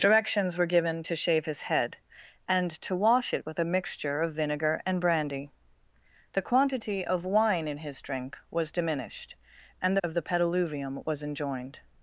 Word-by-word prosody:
Directions 205 -3 +5
were 175 - +4
given 165 -1 +2
to 165 +1 -2
shave 160 -1 +3
his 155 -3 +1
head, - - 0 0.5
and 185 -2 +2
to 185 - 0
wash 230 +6 +4
it - - -1
with 155 +2 -8
a 170 - +3
mixture 165 -4 -1
of 165 -1 0
vinegar 155 0 0
and 185 -1 +1
brandy; 145 -5 0 0.8
the 195 - -1
quantity 245 -7 +2
of 180 -1 -1
wine 195 -4 +3
in 145 -1 -4
his 145 -3 -5
drink 135 0 -6
was 165 -2 -1
diminished; 160 -7 -3 0.5
and 185 +1 +2
of 175 -4 -2
the 170 - +1
pediluvium 170 -5 -1
was 155 -2 -2
enjoined. 140 -3 -5
165 Hz, 165 wpm, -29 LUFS, 150-185 Hz, 0.8 s, Directions